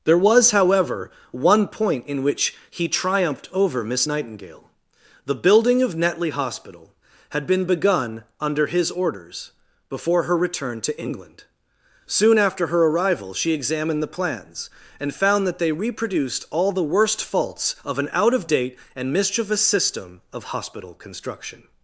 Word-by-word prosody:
There 160 +2 +5
was, 225 +6 +7
however, 195 -2 +2 0.2
one 205 +11 +4
point 185 - -2
in 140 -2 -4
which 145 +1 0
he 170 -1 -3
triumphed 185 -5 -1
over 185 -11 0
Miss 125 +5 0
Nightingale: 115 -10 -7 0.6
the 140 - -1
building 225 - +5
of 245 -10 -1
Netley 170 0 -1
Hospital 140 -4 -7 0.4
had 150 -1 -4
been 185 0 +2
begun 170 - 0 0.2
under 150 -1 0
his 175 0 0
orders, 100 - -5 0.4
before 170 0 0
her 175 - +1
return 140 -10 -3
to - - -3
England. - - -10 0.6
Soon 220 +2 +5
after 190 -4 +2
her 170 0 +3
arrival 165 - 0
she 160 - 0
examined 155 +1 -2
the 155 - -6
plans, - - -5 0.3
and 145 0 -4
found 200 0 +2
that 180 - -3
they 165 -2 0
reproduced 195 - -3
all 185 +5 0
the 175 -5 -2
worst 215 +1 +2
faults - - -2
of - - -6
an - - -2
out 235 - +3
of 205 -9 -1
date 125 -5 -1 0.2
and 130 +1 -5
mischievous 205 +2 +1
system 135 - +1
of - - -9
hospital - - -9
construction. - - -12
170 Hz, 155 wpm, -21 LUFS, 145-195 Hz, 0.6 s, was